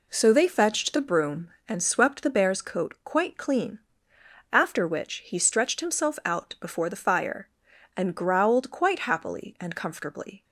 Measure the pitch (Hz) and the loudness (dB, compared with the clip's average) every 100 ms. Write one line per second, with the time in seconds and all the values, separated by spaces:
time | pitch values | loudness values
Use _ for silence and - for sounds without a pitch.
0 | _ - 226 240 349 - 214 220 - - | _ 2 6 6 4 4 2 2 -2 -2
1 | - 175 147 151 170 _ - 202 - - | 0 0 0 -4 -10 _ -8 -4 -2 2
2 | 254 269 294 247 190 190 - 175 165 - | 2 2 -2 2 2 0 -6 -6 -6 -8
3 | - 302 370 - - 262 165 214 _ _ | -2 -2 -2 -6 -2 0 -2 -8 _ _
4 | _ _ - - _ 233 359 - 170 151 | _ _ -20 -20 _ 2 4 0 0 -2
5 | - - - 175 - 220 262 - 339 - | -4 -12 -8 0 2 2 0 -2 -4 0
6 | 302 - - 170 - - 180 - 165 196 | -2 -2 -4 -4 -6 -14 -8 -4 -4 0
7 | - 175 - - - _ _ - - - | 2 2 0 -8 -14 _ _ -20 -14 -4
8 | 185 170 175 185 208 247 - - 359 359 | -4 0 2 4 4 2 0 -2 0 0
9 | - 165 - 87 - _ 175 170 175 160 | -2 -2 -2 -10 -12 _ -10 -6 -8 -8
10 | 147 - - 196 _ | -10 -10 -14 -16 _